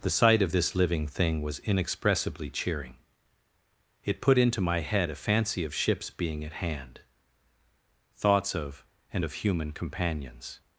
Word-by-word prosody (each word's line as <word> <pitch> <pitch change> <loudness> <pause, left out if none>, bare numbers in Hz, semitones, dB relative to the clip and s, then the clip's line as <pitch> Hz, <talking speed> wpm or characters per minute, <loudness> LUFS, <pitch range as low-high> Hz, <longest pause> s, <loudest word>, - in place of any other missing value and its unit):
The - - -1
sight 115 -2 +6
of 95 -2 +1
this 90 0 +2
living 85 -4 +1
thing 80 0 0
was 75 -1 -4
inexpressibly 95 -5 0
cheering; 70 -8 -4 1.1
it - - -2
put 135 -1 +5
into 120 -4 +4
my 85 -2 +1
head 85 +1 0
a 75 - -10
fancy 105 -5 +1
of 75 - -7
ships - - 0
being 80 -3 -4
at 75 +4 -9
hand, 70 -7 -5 1.1
thoughts 100 -1 +2
of 70 -2 -6 0.3
and - - -1
of - - -4
human 85 -7 -1
companions. 75 -7 -5
85 Hz, 150 wpm, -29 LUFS, 75-100 Hz, 1.1 s, sight